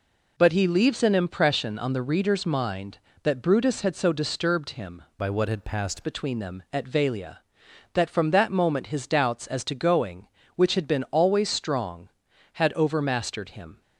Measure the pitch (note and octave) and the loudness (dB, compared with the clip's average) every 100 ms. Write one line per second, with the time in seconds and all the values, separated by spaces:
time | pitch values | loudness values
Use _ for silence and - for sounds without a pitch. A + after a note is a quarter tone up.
0 | _ _ _ _ E3+ E3+ F#3 F3 B3 A#3+ | _ _ _ _ 4 6 2 4 2 4
1 | A3+ G3 F3 - D#3 C3+ A#2 G#2+ B2 C3 | 2 4 0 2 2 2 -4 -4 -4 -4
2 | B2+ E3+ G3 G3 F3 C#3+ A#2 F#2+ G2 - | 0 0 0 -2 0 -2 -2 -6 -10 -14
3 | _ _ D3+ C3 E3+ G#3+ B3+ - G3 - | _ _ -2 0 2 4 2 0 -4 0
4 | F3+ D3+ D3 - E3+ F3 C#3+ - F#2 F2 | 0 0 -4 -2 -2 -2 -4 -10 -10 -12
5 | - _ G2+ G2+ G#2+ G#2+ - G#2+ G2 - | -20 _ -2 0 -2 -2 -4 -4 -4 -4
6 | D#3+ - D3 A#2+ F#2+ F#2 - C#3+ C3 D3+ | -8 -6 -4 -4 -6 -10 -8 -8 -4 0
7 | C#3+ A2 E2 - _ _ - - _ - | 0 -2 -8 -16 _ _ -20 -20 _ -2
8 | E3+ - D#3 F#3 G#3+ F#3+ E3+ C#3+ - D3 | 0 2 2 2 2 0 0 0 -4 -8
9 | - D3+ B2+ A#2+ - C3 - C3+ E3+ F3 | 0 0 0 -2 -6 -6 -6 -2 2 2
10 | G#2 F2 - _ _ - F3+ G3 C#3+ C#3+ | 0 -8 -20 _ _ 0 2 2 0 -2
11 | C3 D3+ F#3 G3+ G#3 - - C3+ F#2+ E2+ | 0 2 4 2 0 -4 -2 -2 -2 -8
12 | F2 _ _ _ _ - D#3+ - D#3 D3+ | -18 _ _ _ _ 0 0 2 0 2
13 | C#3+ B2 - - F#2+ - E2 - _ | 0 -2 -4 -10 -10 -14 -16 -20 _